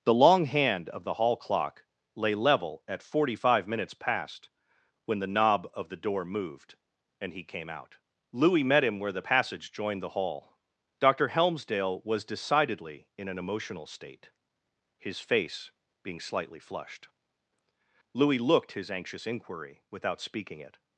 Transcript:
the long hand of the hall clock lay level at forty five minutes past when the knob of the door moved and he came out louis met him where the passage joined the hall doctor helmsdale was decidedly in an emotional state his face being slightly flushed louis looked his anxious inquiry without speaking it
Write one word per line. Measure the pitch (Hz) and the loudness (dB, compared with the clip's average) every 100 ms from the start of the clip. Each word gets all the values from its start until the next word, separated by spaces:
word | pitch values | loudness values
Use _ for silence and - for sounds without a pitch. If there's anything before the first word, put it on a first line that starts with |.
the | - | 4
long | 117 147 190 | 8 10 8
hand | 147 147 135 95 80 | 4 2 2 0 -4
of | - | -8
the | 90 | -6
hall | 85 117 117 | 0 0 0
clock | - 95 73 - _ _ _ | 0 0 0 -6 _ _ _
lay | - 107 | -2 -2
level | 104 131 127 85 76 - | 2 4 2 0 -10 -10
at | 92 | -10
forty | - 151 143 | -2 0 0
five | 107 127 117 92 | 2 4 2 2
minutes | 113 92 | -4 -4
past | - - 107 76 - - _ _ _ _ _ | -6 -4 -4 -6 -12 -20 _ _ _ _ _
when | - 104 | -6 -4
the | 95 | 0
knob | 104 110 101 90 | 4 4 4 0
of | - 87 | -10 -8
the | |
door | 90 107 98 | -6 -2 -2
moved | 87 104 87 69 - - _ _ _ _ | -2 -4 -6 -10 -20 -20 _ _ _ _
and | 95 | -10
he | 87 | -10
came | 78 95 82 | -12 -12 -10
out | 78 62 - _ _ _ | -12 -14 -20 _ _ _
louis | 120 160 175 | 2 4 4
met | 131 147 | 4 4
him | 127 104 | 4 0
where | 101 | -4
the | 92 | -4
passage | - 127 120 87 - | 0 0 0 -8 -12
joined | - 107 98 | -6 -4 -4
the | 90 | -6
hall | 98 92 71 _ _ _ _ _ _ | -4 -4 -6 _ _ _ _ _ _
doctor | 135 135 135 | 4 4 0
helmsdale | 165 175 156 - 101 95 92 | 2 2 0 -4 -2 0 -4
was | 107 110 | -2 -4
decidedly | - 107 - 147 147 98 82 71 _ - | -2 -8 0 2 2 -2 -8 -14 _ -12
in | 98 | -8
an | 92 | -6
emotional | 90 107 - 90 76 | -4 -6 -6 -12 -12
state | - 76 65 - _ _ _ _ _ _ _ | -16 -16 -18 -20 _ _ _ _ _ _ _
his | 101 90 | -10 -10
face | - 120 - - - _ _ _ | 0 0 0 -10 -16 _ _ _
being | 98 82 | -14 -12
slightly | - 101 82 80 | -6 -6 -6 -14
flushed | - 92 - - - _ _ _ _ _ _ _ _ _ _ | -12 -12 -10 -18 -20 _ _ _ _ _ _ _ _ _ _
louis | 117 147 127 | 0 2 2
looked | 120 156 - | 2 2 0
his | 104 92 | -10 -8
anxious | 92 85 90 113 | -8 -8 -10 -8
inquiry | 104 - 87 71 71 _ | -8 -8 -12 -12 -18 _
without | 98 101 87 | -8 -6 -6
speaking | - 113 98 78 | -8 -10 -10 -16
it | 71 _ _ | -16 _ _